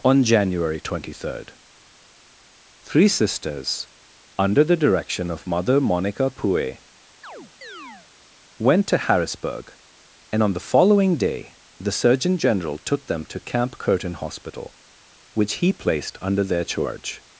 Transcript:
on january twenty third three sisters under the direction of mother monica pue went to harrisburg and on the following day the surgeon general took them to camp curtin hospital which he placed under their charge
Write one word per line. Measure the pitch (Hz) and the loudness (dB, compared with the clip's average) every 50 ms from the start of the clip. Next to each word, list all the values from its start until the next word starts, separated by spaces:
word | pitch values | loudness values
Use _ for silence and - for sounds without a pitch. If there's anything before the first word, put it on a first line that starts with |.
| - | 4
on | 131 135 139 127 | 6 4 6 6
january | 110 113 107 101 95 90 87 82 80 80 78 | 6 4 4 4 2 0 0 0 -2 -2 -4
twenty | - - 92 85 78 - 73 - | -6 -6 -6 -6 -6 -10 -12 -8
third | - 78 64 57 55 - - - _ _ _ _ _ _ _ _ _ _ _ _ _ _ _ _ _ _ _ _ _ _ _ _ | -8 -8 -8 -8 -12 -16 -20 -20 _ _ _ _ _ _ _ _ _ _ _ _ _ _ _ _ _ _ _ _ _ _ _ _
three | - - - 147 107 | -18 0 4 4 4
sisters | 104 - - 113 95 - - - 78 73 69 67 - - - - _ _ _ _ _ _ _ _ _ _ - | 4 4 2 0 0 0 -6 -8 -8 -8 -6 -6 -6 -6 -8 -10 _ _ _ _ _ _ _ _ _ _ -2
under | 98 98 104 135 156 | 0 2 4 4 4
the | 156 175 | 4 2
direction | 165 160 120 95 85 78 - - - 90 85 | 2 4 2 2 2 0 -4 -6 -6 -4 -4
of | 85 80 - | -6 -6 -4
mother | 90 87 87 90 117 131 143 | -2 -2 -2 2 2 2 2
monica | 143 110 90 87 92 101 101 - 131 135 | 2 2 0 0 0 -2 -2 -2 -2 -2
pue | 127 - - 101 92 80 69 65 65 - _ _ _ _ _ _ _ _ - - - 427 302 196 _ _ 523 480 415 349 622 - 855 719 - _ _ _ - _ _ _ _ _ _ _ | -2 -2 -2 0 0 0 0 -4 -8 -12 _ _ _ _ _ _ _ _ -20 -18 -18 -18 -20 -20 _ _ -20 -18 -16 -16 -18 -18 -18 -20 -20 _ _ _ -20 _ _ _ _ _ _ _
went | 110 123 156 196 196 | 2 4 4 4 4
to | - - | 2 0
harrisburg | 135 - - 104 90 85 - - - - 76 58 57 62 - - - _ _ _ _ _ _ _ _ _ _ | 0 2 2 2 2 2 -2 -6 -8 -8 -8 -8 -8 -12 -16 -20 -20 _ _ _ _ _ _ _ _ _ _
and | - 110 | 0 2
on | 110 101 92 | 2 2 0
the | - - | -2 -4
following | - - 131 175 208 208 202 196 190 175 | 2 4 4 6 6 4 4 4 2 2
day | 131 101 82 69 60 52 - - _ _ _ _ _ | 2 0 0 -2 -4 -10 -14 -20 _ _ _ _ _
the | 95 101 | -6 -4
surgeon | - - - 120 127 135 - 180 185 | -4 2 4 4 4 4 2 0 0
general | 175 - 131 110 95 87 78 73 73 | 2 2 2 2 0 -2 -4 -6 -6
took | - - 147 139 - | -4 -4 -4 -4 -2
them | - 87 80 - | -6 -6 -6 -6
to | - - 92 | -8 -10 -12
camp | - - - 120 120 127 - | -10 -4 -2 -2 -2 -2 -6
curtin | - - - 98 90 - 90 87 | -6 0 0 0 0 -2 -6 -8
hospital | - 78 76 - - _ 80 - - - - - _ _ _ - _ _ _ _ _ _ _ _ | -6 -8 -10 -10 -10 _ -14 -12 -12 -14 -14 -16 _ _ _ -20 _ _ _ _ _ _ _ _
which | 107 107 104 - | -2 -2 -2 0
he | - - 180 190 | 0 0 0 0
placed | - - 98 82 76 - - - - | 0 -2 -2 -2 -2 -4 -8 -12 -6
under | 92 95 101 98 98 | -4 -2 0 0 0
their | 95 90 85 85 | 0 -2 -2 -2
charge | - - 82 73 64 53 52 - - - - - - _ | -4 -4 -4 -4 -4 -6 -8 -12 -14 -14 -14 -20 -20 _